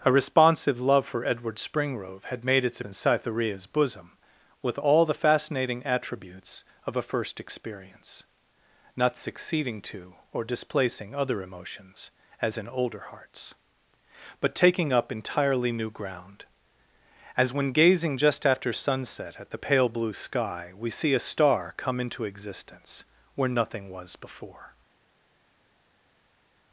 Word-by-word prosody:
A 130 - +5
responsive 145 -1 +6
love 135 +1 +4
for 120 -1 -5
Edward 115 -2 -3
Springrove 115 -10 -2
had 125 -2 -7
made 130 0 +4
its 120 - -3
in 100 - -10
Cytherea's 110 -1 0
bosom 125 - -1 0.5
with - - -3
all 150 +3 +5
the 155 -2 -3
fascinating 145 -5 +2
attributes 95 -8 -4 0.2
of - - -6
a - - +1
first - - -3
experience, 95 -4 -8 0.7
not 125 0 +1
succeeding 130 - -2
to 90 -3 -7 0.2
or - - -3
displacing 120 -1 +1
other 130 -7 -2
emotions, 95 +1 -9 0.3
as 110 0 0
in 110 -3 -7
older 125 0 -4
hearts, - - -8 0.9
but - - 0
taking 180 -3 +5
up 120 -2 +2
entirely 125 +2 0
new 110 -2 -4
ground; 95 -2 -12 0.9
as 125 0 +3
when 140 -1 -1
gazing 165 -1 +5
just 150 +2 +4
after 130 -2 +2
sunset 130 0 +2
at - - -15
the - - -8
pale 130 -4 +3
blue 115 -2 -4
sky 85 -1 -4
we 115 +2 -4
see 140 +6 +2
a 130 - +3
star 115 - +4
come 130 -2 -3
into 120 -1 -4
existence 100 -1 -3 0.3
where 130 -2 0
nothing 110 -5 -3
was 90 -1 -6
before. - - -15
125 Hz, 135 wpm, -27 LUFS, 105-140 Hz, 0.9 s, responsive